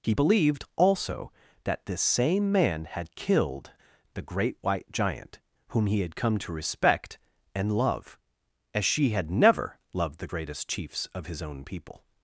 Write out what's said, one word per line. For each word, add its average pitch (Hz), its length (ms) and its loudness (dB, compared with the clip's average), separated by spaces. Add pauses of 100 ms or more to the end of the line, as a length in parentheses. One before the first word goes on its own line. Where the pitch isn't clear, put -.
He 113 120 0
believed 147 540 4 (120)
also - 540 2 (320)
that - 220 -4
this 90 160 -4
same 190 500 2
man 98 340 2
had - 300 -8
killed 76 560 0 (420)
the 92 80 -6
great 87 400 -2
white 98 300 -2
giant 85 480 -2 (300)
whom 110 180 2
he 104 140 2
had 85 140 -4
come 110 240 0
to - 140 -6
respect - 680 -2 (360)
and 104 220 0
love 107 400 -2 (560)
as 104 120 0
she 139 260 2
had 90 180 -2
never 95 500 4 (140)
loved 82 260 -2
the - 80 -8
greatest 76 440 -6
chiefs - 460 -6
of 87 120 -6
his 80 140 -8
own 71 240 -8
people. - 400 -10 (180)